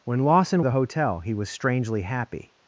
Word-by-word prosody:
When 120 Hz, +2 st, -1 dB
Lawson 175 Hz, +3 st, +4 dB
the 130 Hz, -, +1 dB
hotel 130 Hz, -, 0 dB
he 110 Hz, +7 st, -6 dB
was 105 Hz, -2 st, -5 dB
strangely 125 Hz, -5 st, -2 dB
happy. 120 Hz, +5 st, -7 dB
125 Hz, 180 wpm, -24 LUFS, 110-140 Hz, -, Lawson